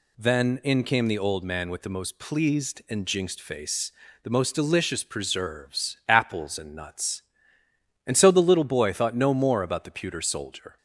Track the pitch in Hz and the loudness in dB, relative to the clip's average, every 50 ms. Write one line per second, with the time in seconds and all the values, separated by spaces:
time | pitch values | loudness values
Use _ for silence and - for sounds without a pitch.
0 | _ _ _ - 107 120 123 123 123 123 123 135 - 143 135 131 123 - 139 127 | _ _ _ -2 0 2 4 4 2 2 0 0 0 0 2 2 2 2 0 2
1 | 117 110 107 104 95 101 98 95 92 92 90 90 87 87 90 90 - 98 95 92 | 2 2 0 0 0 0 0 0 -2 -4 -4 -4 -4 -4 -6 -8 -6 -6 -6 -6
2 | 92 - - _ - - 151 151 160 147 147 147 135 - - - - - 113 104 | -6 -8 -10 _ -10 -6 -2 0 2 2 2 0 -2 -4 -10 -12 -10 -6 -6 -6
3 | 95 - - 98 95 87 - - - - 78 73 76 - - - - - _ _ | -4 -4 -4 -4 -4 -4 -8 -12 -10 -12 -10 -10 -6 -6 -6 -6 -6 -8 _ _
4 | - - - _ _ 110 117 131 131 - - - 147 151 170 170 160 - 135 - | -20 -20 -20 _ _ 0 2 2 2 2 0 -2 0 2 2 2 2 0 -4 -6
5 | - _ - 113 98 90 - 95 92 85 76 76 69 - - - - - - _ | -6 _ -8 -6 -4 -2 -2 -2 -2 -4 -6 -10 -16 -10 -8 -6 -6 -6 -8 _
6 | _ - 113 113 113 - - 87 76 71 - - 80 76 73 80 76 76 _ - | _ 4 4 4 4 2 -8 -8 -8 -8 -10 -12 -12 -12 -12 -14 -14 -14 _ -8
7 | - - - - _ _ _ _ _ _ _ _ _ _ _ _ _ _ _ _ | -6 -6 -6 -8 _ _ _ _ _ _ _ _ _ _ _ _ _ _ _ _
8 | _ 139 127 - - 190 180 185 175 170 185 165 151 120 131 123 113 101 95 - | _ -2 4 8 8 8 8 8 6 6 4 4 4 2 2 2 2 2 2 0
9 | 120 117 117 120 135 139 135 131 135 135 127 104 92 85 90 82 - - _ - | -2 0 2 2 2 2 2 2 2 2 2 0 0 -2 -4 -6 -6 -10 _ -10
10 | - 92 - 82 78 - - 76 69 65 - - - - - _ | -8 -8 -6 -4 -4 -4 -4 -4 -8 -10 -14 -18 -20 -20 -20 _